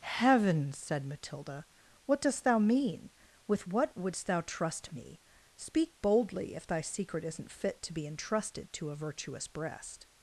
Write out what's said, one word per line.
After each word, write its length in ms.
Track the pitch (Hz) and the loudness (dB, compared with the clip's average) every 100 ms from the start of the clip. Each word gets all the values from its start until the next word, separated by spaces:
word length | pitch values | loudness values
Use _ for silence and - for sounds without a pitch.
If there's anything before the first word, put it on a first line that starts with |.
"Heavens!" 760 | - - 240 254 202 160 143 139 | -4 4 8 8 8 4 2 -4
said 260 | - 151 | -4 -4
Matilda, 600 | 139 147 - 143 147 139 - _ - - - | -4 -10 -10 -10 -10 -12 -14 _ -20 -14 0
"what 140 | 285 | 2
dost 220 | 285 - | 2 2
thou 140 | 262 226 | 4 6
mean? 540 | 214 254 262 - - _ - - - | 6 4 2 -4 -12 _ -20 -16 -2
With 220 | 208 185 | -2 2
what 300 | 202 311 - | 0 0 0
wouldst 300 | 185 170 - | -4 -4 -2
thou 140 | 175 | -2
trust 520 | 165 - 160 - - | -2 -4 -4 -4 -10
me? 260 | 160 - 160 _ - _ - | -12 -12 -18 _ -20 _ -18
Speak 360 | - 311 220 _ | -2 0 0 _
boldly, 540 | 208 214 196 185 - | 4 4 4 -4 -6
if 100 | 160 | -8
thy 160 | - 170 | -4 -4
secret 440 | - - 185 165 | -4 -6 -4 -4
isn't 260 | 165 - - | -6 -8 -12
fit 320 | - 196 - | -4 -4 -4
to 100 | - | -8
be 140 | 165 147 | -6 -6
entrusted 640 | 151 - 214 - - - | -8 -2 -2 -2 -10 -12
to 180 | - 151 | -8 -8
a 40 | |
virtuous 520 | 147 156 - - 127 - | -6 -8 -8 -10 -10 -10
breast." 580 | 151 156 - - - - _ | -6 -8 -8 -14 -16 -20 _